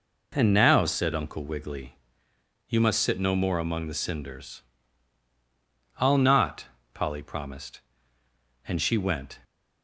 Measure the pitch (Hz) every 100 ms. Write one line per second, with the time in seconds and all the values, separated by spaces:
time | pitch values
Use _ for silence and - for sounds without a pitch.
0 | _ _ _ 147 110 101 127 139 85 -
1 | 85 78 76 80 73 76 73 71 65 _
2 | _ _ _ _ _ _ _ 113 113 -
3 | - 90 95 95 95 87 82 82 80 76
4 | - 78 69 65 - - _ _ _ _
5 | _ _ _ _ _ _ _ _ _ -
6 | 135 143 131 139 78 - - _ _ -
7 | 82 73 73 80 71 71 - - _ _
8 | _ _ _ _ _ _ - 87 - 113
9 | 92 73 69 - _ _ _ _